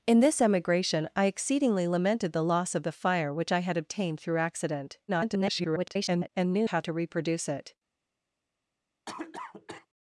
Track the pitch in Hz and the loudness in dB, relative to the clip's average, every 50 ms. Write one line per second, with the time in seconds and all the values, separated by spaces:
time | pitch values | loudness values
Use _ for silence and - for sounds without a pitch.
0 | _ - 233 233 247 302 - - 254 214 202 180 170 - 175 180 185 - - 156 | _ 6 6 8 8 6 6 4 4 4 4 2 2 2 0 2 2 0 0 -2
1 | 156 - _ 196 196 196 190 - - - 269 285 285 247 208 185 175 170 175 175 | -2 -2 _ 2 0 2 0 -2 -4 -2 0 2 2 2 2 2 2 2 2 2
2 | 180 196 220 226 - 170 - 165 160 170 170 175 180 - - 170 151 170 - - | 2 2 2 0 -2 -2 0 0 2 2 2 2 0 0 -4 -2 -4 -4 -8 -2
3 | - 185 185 175 156 143 143 160 165 - 190 175 180 185 175 170 156 _ - - | -2 0 0 0 0 -2 -2 -4 -2 0 0 0 0 0 -2 -2 -4 _ -6 -4
4 | 196 170 156 151 - 170 165 160 160 165 - - - 156 156 143 139 143 - _ | -4 -4 -4 -6 -4 -2 0 0 0 -2 -2 -4 -4 -4 -4 -4 -6 -10 -14 _
5 | _ - 190 165 220 220 - 190 196 202 - - 180 160 160 175 180 - - 196 | _ -2 -2 0 0 0 0 0 0 0 0 -2 -2 0 0 -2 -2 -2 -2 -4
6 | 196 - 180 175 165 - _ 190 180 180 180 202 226 220 - 165 160 175 156 165 | 0 0 0 0 -2 -2 _ -2 0 0 2 2 0 2 0 -2 -2 -2 -4 -4
7 | 170 160 - 170 156 165 165 165 - - 143 135 - - _ _ _ _ _ _ | -4 -2 -4 -4 -2 -2 -2 -2 -2 -6 -6 -6 -8 -14 _ _ _ _ _ _
8 | _ _ _ _ _ _ _ _ _ _ _ _ _ _ _ _ _ _ _ _ | _ _ _ _ _ _ _ _ _ _ _ _ _ _ _ _ _ _ _ _
9 | _ - - - 330 330 - - - - - 214 _ - - - _ _ _ _ | _ -14 -12 -12 -12 -12 -12 -14 -14 -14 -16 -18 _ -16 -18 -18 _ _ _ _